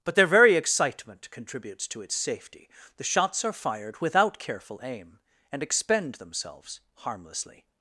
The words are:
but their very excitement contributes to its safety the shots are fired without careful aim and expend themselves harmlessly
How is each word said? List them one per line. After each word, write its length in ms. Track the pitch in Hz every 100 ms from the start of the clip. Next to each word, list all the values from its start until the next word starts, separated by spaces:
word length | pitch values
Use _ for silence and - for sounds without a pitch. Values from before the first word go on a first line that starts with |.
but 120 | -
their 120 | 175 180
very 280 | 202 240
excitement 720 | 170 - - 147 - - 95 -
contributes 560 | - 113 107 104 95 -
to 140 | 117
its 140 | 95
safety 540 | - - 113 - - _ - - _
the 60 |
shots 400 | - 190 185 -
are 100 | 226
fired 480 | - 135 107 107 -
without 380 | 160 185 208 -
careful 420 | - 104 - 104
aim 380 | 127 117 85 - _ _ _
and 100 | 143
expend 540 | 143 - - 220 160
themselves 680 | - 87 - 82 71 - - _
harmlessly 720 | _ 127 104 82 - - 95 _ _